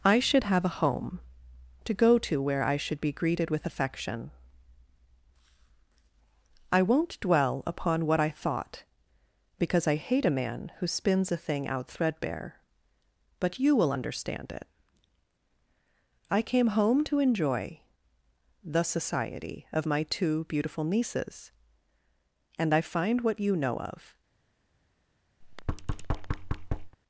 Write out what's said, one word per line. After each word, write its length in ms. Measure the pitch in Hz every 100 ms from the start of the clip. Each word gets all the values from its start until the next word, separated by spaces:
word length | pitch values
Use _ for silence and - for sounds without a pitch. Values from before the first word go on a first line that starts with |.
I 160 | 196 226
should 260 | - 269
have 200 | 208 180
a 160 | 175 -
home 380 | 151 127 - 180 - - - - - -
to 80 | -
go 240 | 202 226 240
to 240 | - 143
where 220 | 139 139
I 120 | 123
should 240 | 143 - 151
be 120 | 151
greeted 400 | - 165 170 160
with 160 | 151 -
affection. 640 | - 135 - - 113 131 - - - - - - _ _ _ _ _ _ _ _ - _ _ _ _ _ _ _ - -
I 100 | 185
won't 380 | 185 269 339 -
dwell 420 | 185 160 135 127 -
upon 400 | - 170 165 156
what 120 | 160
I 120 | 151
thought, 520 | - 160 123 - - - _ _ _ _ _ _ _
because 280 | 175 175 160
I 100 | 151
hate 280 | - 262
a 60 | 190
man 400 | 135 120 120 135 -
who 80 | 175
spins 440 | - - 190 190
a 60 | 170
thing 300 | - 143 139
out 200 | 131 127
threadbare, 760 | - 160 170 - 78 - - _ _ _ _ _ _ _ _
but 200 | 180 214
you 160 | 277
will 180 | 277 156
understand 640 | 127 120 - - - - -
it. 120 | - _ _ _ _ _ _ _ _ _ _ _ _ _ _ _ _
I 100 | 202
came 280 | 226 247 233
home 360 | 208 214 269
to 140 | 302 285
enjoy 640 | 269 208 147 120 95 - _ _ _ _ _ _ _ _
the 220 | 180 156
society 840 | 170 165 - 143 113 - - - -
of 160 | 156 156
my 160 | 151
two 420 | 156 - 165 156
beautiful 400 | 160 151 151 -
nieces, 680 | 156 208 240 - - - - _ _ _ _ _ _ _ _ _ _ -
and 160 | 160
I 80 | 156
find 400 | - 170 185 247
what 180 | 233 214
you 160 | 202 180
know 220 | 135 -
of. 380 | - - - _ _ _ _ _ _ _ _ _ _ _ _ _ - - - - - - - - - - - - - - - -